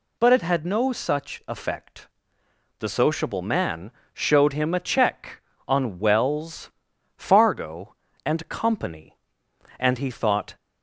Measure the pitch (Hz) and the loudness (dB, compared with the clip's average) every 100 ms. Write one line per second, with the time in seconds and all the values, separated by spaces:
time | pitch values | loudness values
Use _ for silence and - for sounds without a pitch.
0 | _ _ 240 247 170 170 160 208 262 240 | _ _ 4 4 2 -2 0 -2 -2 -2
1 | - 143 - - - 113 - - _ - | -2 -2 -4 -16 -10 -6 -4 -6 _ -20
2 | - _ _ _ _ _ _ _ 107 - | -20 _ _ _ _ _ _ _ -6 2
3 | 135 151 135 101 92 147 165 82 95 _ | 2 2 -4 -4 -2 -2 -2 -6 -12 _
4 | _ - - 147 147 143 151 175 - - | _ -8 2 4 4 2 -2 -2 -2 0
5 | 170 - - - _ _ - 139 127 90 | 0 -2 -20 -20 _ _ -2 0 0 0
6 | 104 107 131 151 165 - - _ _ _ | 2 4 2 -2 -8 -14 -16 _ _ _
7 | _ _ - 196 226 117 78 82 101 _ | _ _ 4 6 6 0 -8 -10 -14 _
8 | _ _ - 160 - - 233 220 95 80 | _ _ -4 -4 -4 -2 -2 0 -4 -8
9 | - _ _ _ _ _ - - 127 127 | -16 _ _ _ _ _ -20 -2 0 0
10 | 139 - 110 101 - - _ _ | -4 -2 0 0 -4 -20 _ _